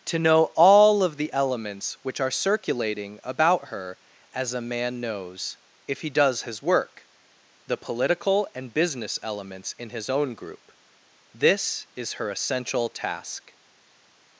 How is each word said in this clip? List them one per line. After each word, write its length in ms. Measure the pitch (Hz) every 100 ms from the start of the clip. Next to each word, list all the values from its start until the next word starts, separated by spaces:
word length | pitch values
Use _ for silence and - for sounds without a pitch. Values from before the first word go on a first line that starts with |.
To 140 | - 165
know 320 | 160 160 160
all 480 | - 180 202 214 208
of 140 | 185 143
the 140 | 151
elements 640 | 135 135 123 107 98 - -
which 180 | 135 -
are 120 | 131
circulating 880 | - 190 208 - 123 110 104 101 104
about 420 | 123 127 160 180
her 320 | - 107 92 92 _ _ _
as 200 | 131 127
a 80 | 123
man 380 | 120 120 123 123
knows, 580 | 120 104 92 95 - - _ _ -
if 140 | 135
he 80 | 156
does 340 | 147 143 120
his 180 | 127 107
work, 460 | 147 175 - - _ _ _ _ _ _ -
the 100 | 120
political 720 | - 120 139 175 - 196 202
and 200 | 131 131
business 460 | 147 170 135 107 -
elements 520 | 110 104 98 95 - -
in 120 | 120
his 180 | 117 107
own 260 | 135 143
group, 360 | 110 85 80 _ _ _ _ _ _ _
this 540 | 113 147 196 - - -
is 180 | - 117
her 160 | - 107
essential 600 | 98 - 131 123 127 117
task. 640 | - 98 85 - - - _ _ _ _ _ _ _ _